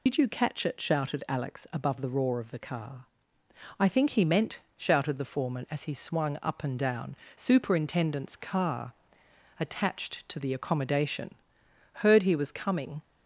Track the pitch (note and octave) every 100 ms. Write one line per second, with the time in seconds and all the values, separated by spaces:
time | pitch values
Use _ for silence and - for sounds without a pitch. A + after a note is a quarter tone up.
0 | C4 C#4 C4 - A#3+ - - - - D3
1 | C3+ C#3 - C3 C3 - - D3 C#3 B2
2 | B2+ C3+ C3 A#2+ A#2 - - A#2+ A2 C3
3 | - _ _ _ _ - - - G3 C4
4 | C#4+ - D#3+ F3 A3+ - _ _ - D3+
5 | C#3 C3+ C#3 - B2+ B2 B2+ D3+ - C#3
6 | - D#3+ D3+ C#3+ D#3 - C#3+ B2+ C3+ A#2+
7 | C3 - - - - B3+ - F3 D3+ F3
8 | D#3+ C#3+ - - - F#3+ F3 B2 B2 _
9 | _ _ _ _ _ - - - G3+ -
10 | - - - D#3 C3+ C3 - D#3 C3+ C#3+
11 | D3 - - - _ _ _ _ _ -
12 | G#3+ G#3+ F#3+ D#3 C#3+ - - E3+ C3+ D3
13 | _ _